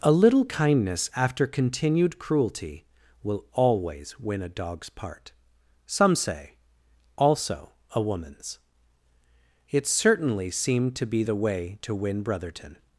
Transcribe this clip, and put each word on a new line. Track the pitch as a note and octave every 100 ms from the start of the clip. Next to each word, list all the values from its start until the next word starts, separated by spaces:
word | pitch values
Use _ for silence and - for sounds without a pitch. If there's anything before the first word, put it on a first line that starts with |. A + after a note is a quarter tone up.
A | D3+
little | D#3+ A3 C4+
kindness | C4 - D3+ C#3 F#2+ F2 -
after | - B2+ -
continued | C3 - B2+ B2+ D#3 D#3+ F3 -
cruelty | - D#3 A2 - D#2+ D2 _ _ _ _
will | G2+ G#2 _
always | - B2+ G#2+ F2 D2 C#2+ -
win | A2 G2+
a | F2+
dog's | F2+ F2 E2+ -
part; | - F2+ - - _ _ _ _ _
some | - - G3
say, | E3+ - D2+ C#2+ _ _ _ _ _ _ -
also | C#3+ D3+ - D#2 D#2 _ _
a | A#2
woman's. | G#2+ F#2 D2+ - - - _ _ _ _ _ _ _ _ _ _ _
It | C#3+
certainly | C#3 - A3 A3 D3+ G2+ F#2
seemed | - - B2 B2+
to | B2+
be | A2+ A2
the | A2 G#2
way | G#2+ F#2 F2 G2+
to | -
win | G2+ G2+ G2+
Brotherton. | G#2 F#2+ F2 - D#2 D#2 _